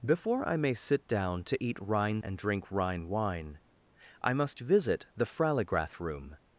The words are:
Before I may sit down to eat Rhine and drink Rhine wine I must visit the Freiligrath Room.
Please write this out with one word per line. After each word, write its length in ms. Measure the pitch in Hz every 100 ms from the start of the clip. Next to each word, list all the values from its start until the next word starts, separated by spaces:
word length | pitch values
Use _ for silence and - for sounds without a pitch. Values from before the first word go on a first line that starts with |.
Before 440 | 117 165 220 254 -
I 100 | 165
may 160 | 147
sit 340 | 120 - 143 -
down 360 | 107 92 90
to 200 | 90 131
eat 140 | 123 117
Rhine 440 | 98 107 104 107
and 160 | 104 95
drink 320 | 104 101 -
Rhine 380 | 98 92 87 82
wine 520 | 104 104 87 78 73 _ _ _ _ - -
I 120 | -
must 260 | 131 143 -
visit 460 | 123 202 135 82 - -
the 80 |
Freiligrath 760 | 117 - 156 143 95 85 78 -
Room. 400 | 87 71 69 73 _